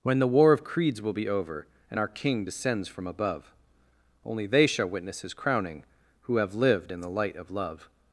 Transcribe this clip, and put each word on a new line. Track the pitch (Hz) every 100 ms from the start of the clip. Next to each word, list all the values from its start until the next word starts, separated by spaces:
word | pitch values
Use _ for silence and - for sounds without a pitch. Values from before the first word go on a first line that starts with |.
When | 123 131
the | 127
war | 135 156
of | 147
creeds | - - 165 107
will | 107
be | 104 104
over, | 101 82 78 - _ _
And | -
our | 104
King | - 143 120
descends | 92 - 131 113 90
from | - 90
above, | 90 101 78 - _ _ _ _ _ _ _
Only | - 113 101
they | 131 151
shall | - 95
witness | 95 92 -
His | 92
crowning, | - 143 123 90 76 - _ _ _
Who | - 117
have | 101
lived | 104 131 98 -
in | 90
the | 87
light | 98 104 85
of | 85
love. | 98 87 80 - _ _